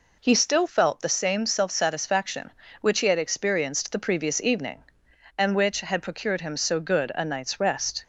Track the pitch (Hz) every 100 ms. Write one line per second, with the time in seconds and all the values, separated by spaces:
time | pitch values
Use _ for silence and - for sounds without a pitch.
0 | _ _ - 233 - 302 359 - 165 -
1 | 170 - 185 202 220 - 190 - 165 160
2 | - 190 - - - _ - - 214 208
3 | 214 170 160 - 202 190 139 147 - 220
4 | - 175 151 - 247 226 127 - _ _
5 | _ _ - - 196 196 202 - 175 185
6 | 185 - 220 185 165 151 - 165 156 180
7 | 131 - 160 135 131 - 196 135 - -